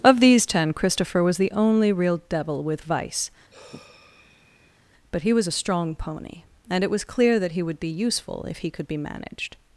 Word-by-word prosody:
Of 260 -1 +9
these 250 -3 +8
ten 160 -4 +1
Christopher 185 +1 0
was 180 0 +2
the 190 0 +1
only 215 0 +4
real 180 -3 0
devil 155 -5 -4
with 155 0 -4
vice, 165 +1 -3 1.8
but - - -3
he 225 - +2
was 230 -5 +3
a - - -4
strong 170 -2 -1
pony, 155 +2 -12 0.3
and 185 +2 0
it 200 - 0
was 210 0 -2
clear 240 -3 +3
that 180 -3 -3
he 180 - -2
would 165 -3 -6
be 165 - -5
useful 215 +9 -3
if - - -10
he 170 - -6
could 160 0 -10
be 155 +1 -6
managed. 150 - -9
180 Hz, 190 wpm, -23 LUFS, 160-215 Hz, 1.8 s, Of